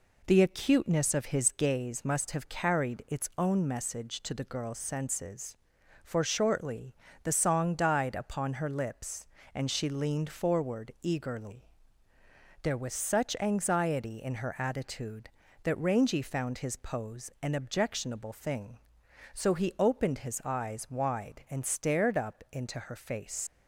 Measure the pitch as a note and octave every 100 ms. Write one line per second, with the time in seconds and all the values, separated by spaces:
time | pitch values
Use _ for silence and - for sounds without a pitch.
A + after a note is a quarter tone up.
0 | _ _ - F#3+ F#3 - - C#4 - D#3+
1 | D3 D3 - C#3+ B2 - D3 B2+ B2 A#2
2 | E3+ D3 - D3+ - - F3 E3+ C3 A#2+
3 | - D3 - - F3+ G3 D#3 B2 - A#2+
4 | A#2 - - C3 C3+ B2+ A#2 A#2 - C#3
5 | C3+ - F2 G#2+ - - _ _ _ -
6 | - E3 D#3 - G#3+ G#3+ C#3+ A2+ B2+ -
7 | - - D#3+ D#3+ F#3 E3 E3+ E3+ E3 D3+
8 | C3 F#2 - - C3+ C3 D3+ C#3 B2 -
9 | - - - - - - C3+ - D3+ C#3
10 | D3 D3 D3+ - F3 E3+ C3+ A2+ A2+ -
11 | F3 E3 C3 A#2 A2 B2 - - - _
12 | _ _ - - - - D#3+ B2+ B2+ -
13 | - G#3 B3 - G#3 G3+ - F3 E3+ C#3+
14 | A2+ A2 C3 A#2 B2+ - C3 C3 B2+ -
15 | A#2 A2 - _ - - E3 D#3 F3 G#3
16 | C4 D#3+ C3+ C3+ B2 B2 C3 - - B2
17 | A2 A#2+ - _ D3 D3 B2+ F3+ G#3+ -
18 | B2+ A2+ A2+ - D#3 B2+ G2+ A#2 _ -
19 | _ - - - G3+ E3+ F#3+ - G3+ B3+
20 | G3 C3+ C3 - C3 C3 A2+ A2 - B2+
21 | C3+ A#2 G2+ - - C3+ - - D#3 D#3
22 | A3+ F3 A2 - - C3+ B2 B2+ - A#2+
23 | - A2+ G2+ - - _